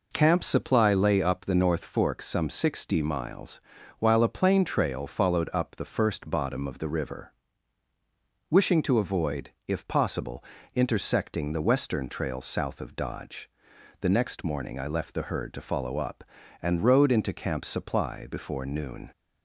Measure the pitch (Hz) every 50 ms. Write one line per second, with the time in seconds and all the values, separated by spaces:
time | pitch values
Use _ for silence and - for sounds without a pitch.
0 | _ _ - - 151 156 170 180 - - - 127 - - 135 120 110 104 101 95
1 | 98 104 104 98 82 90 92 - - - 90 90 92 90 87 85 - - - 117
2 | 95 76 64 - - - - 87 80 71 - - - 156 - - - - 98 82
3 | 73 78 76 69 60 57 52 50 55 - - - _ - - - - - - _
4 | 113 110 113 113 117 110 - - 185 185 196 196 185 - - - 87 71 65 65
5 | 71 73 - - 101 92 87 85 82 - - 90 82 _ - - 73 - - -
6 | 110 110 98 - - 78 80 80 69 67 - 65 69 69 62 - 80 76 78 80
7 | 73 - - - - - _ _ _ _ _ _ _ _ _ _ _ _ _ _
8 | _ _ _ _ _ _ _ _ _ _ 151 190 - - 180 160 - - 127 113
9 | 101 82 98 90 80 73 - 71 65 - _ _ _ - 98 - - - - 147
10 | 123 104 - - 65 60 60 - _ - - - - _ _ 127 127 123 117 101
11 | - - - 101 - - - 85 73 73 78 80 78 104 127 135 - - 92 73
12 | 67 64 - - 78 67 64 65 - - - 87 73 69 67 - 67 62 - -
13 | 71 60 55 50 - - - - - _ _ _ _ _ - - - - _ _
14 | - 90 95 117 123 - - - - 80 76 71 64 50 57 67 67 73 78 82
15 | 78 - _ 82 78 - 87 69 58 58 - - - - 87 71 64 62 65 76
16 | 71 - - _ - _ - - - - - - - 87 87 85 90 120 127 139
17 | 143 135 127 110 104 - 87 - - 98 80 76 - - - 92 - - - 110
18 | 80 64 55 52 55 64 - 78 - - 76 67 67 67 71 76 76 65 58 52
19 | 53 62 _ _ _ _ _ _